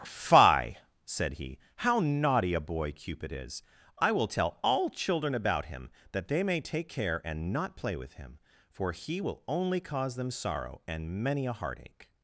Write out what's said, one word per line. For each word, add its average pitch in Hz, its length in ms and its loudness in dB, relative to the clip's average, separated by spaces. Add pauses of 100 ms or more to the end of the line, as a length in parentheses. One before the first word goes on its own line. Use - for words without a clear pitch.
"Fie!" 80 720 6 (280)
said 71 280 -2
he. 65 260 -10 (180)
"How 240 220 2
naughty 143 540 4
a 82 80 2
boy 78 300 -2
Cupid 76 400 -8
is! 67 300 -8 (380)
I 202 120 2
will 143 160 0
tell 85 360 0
all 277 260 2
children 151 460 -2
about 98 300 0
him, 65 240 -12 (220)
that 95 160 -4
they 156 160 0
may 180 180 0
take 170 280 -6
care 87 340 -2
and 80 300 -2
not 165 220 -4
play 104 200 -4
with 65 180 -10
him, 65 260 -16 (320)
for 90 220 -2
he 170 280 -6
will 151 280 -6
only 180 340 0
cause 131 340 -4
them 127 160 -4
sorrow 69 560 -4
and 82 360 -4
many 139 220 0
a 123 80 -2
heartache." - 560 -8 (160)